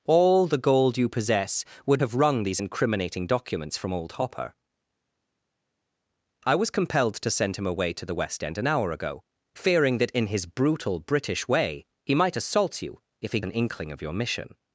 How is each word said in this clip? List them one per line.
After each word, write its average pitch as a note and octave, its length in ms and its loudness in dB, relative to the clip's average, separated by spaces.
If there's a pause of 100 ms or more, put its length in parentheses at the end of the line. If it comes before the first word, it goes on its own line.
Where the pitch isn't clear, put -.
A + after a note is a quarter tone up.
All F3+ 400 6
the D3+ 100 2
gold C3 400 4
you B2 100 4
possess G#2+ 560 0 (220)
would C#3 160 4
have B2 160 -2
wrung C3 300 4
these F#2+ 180 -2
incriminating F#2+ 640 0
documents F2 500 -2
from F#2+ 160 -4
old E2+ 220 -4
Hopper. C2 400 -6 (1900)
I C3+ 100 4
was G#3+ 140 0
compelled C#3+ 460 0
to - 140 -4
send G2 280 -2
him G2 80 -4
away F2 280 0
to - 120 -10
the F2 80 -6
West E2 280 -4
End D#2+ 160 -6
an A#2+ 100 -2
hour A#2+ 240 0
ago, D2+ 280 -6 (340)
fearing D3+ 440 2
that A#2 140 2
in A#2 160 0
his G2 180 -4
brutal B2+ 540 -2
British C#3 460 -2
way G#2+ 400 0 (200)
he C#3 100 2
might F3 220 2
assault - 440 -2
you - 200 -10 (180)
if - 140 -6
he G#2+ 100 0
an F#2 80 -4
inkling A2+ 400 -4
of D2 100 -12
your D#2 120 -6
mission.' - 420 -6 (200)